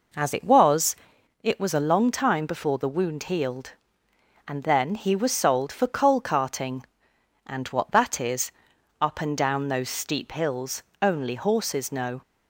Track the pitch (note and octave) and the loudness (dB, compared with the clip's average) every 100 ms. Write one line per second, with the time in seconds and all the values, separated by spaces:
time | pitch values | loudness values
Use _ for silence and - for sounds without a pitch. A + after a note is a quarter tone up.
0 | _ - D3 - - C4+ E3 D3+ - - | _ -4 -2 -2 6 8 8 4 0 -4
1 | - _ _ _ A3+ - F#3+ D3+ D3+ F3+ | -18 _ _ _ -4 -2 0 0 2 4
2 | B3 - C4 D#3+ D#3 - D#3 C3+ C#3 D3 | 2 2 0 0 -2 -4 -2 -2 -2 -2
3 | F3+ D3+ - F3+ C3 B2+ - - _ _ | -4 -4 -6 -2 -2 -6 -14 -20 _ _
4 | _ _ _ _ - C#3+ C#3+ C#3 C3 G#3 | _ _ _ _ -10 -6 2 2 2 -2
5 | F#3+ G3 B3+ - D#3 B2+ C#3 - B3 - | 0 0 0 2 2 2 -2 -2 -2 2
6 | C#4 C4+ - D3 C3 - C3 C3 - _ | 4 4 0 0 0 -4 -6 -6 -12 _
7 | _ _ _ _ - C3+ B2+ B2+ - G#3 | _ _ _ _ -10 -8 -2 -2 2 2
8 | A#3+ - A#2+ B2+ - _ _ _ _ _ | 2 -4 -4 -4 -6 _ _ _ _ _
9 | D3+ - D3+ D3 C#3 C#3 C#3+ C3 B2+ - | -2 -2 -4 0 0 0 -2 -2 -4 -8
10 | - D3 - D3 D#3+ B2+ C3+ - _ _ | -4 -6 -4 -4 -2 -2 -6 -10 _ _
11 | G3+ D#3+ B2 B2 G3+ A3+ - C#3+ B2+ C3+ | 0 0 -4 -2 0 0 0 -4 -4 -4
12 | B2 B2+ _ _ | -6 -6 _ _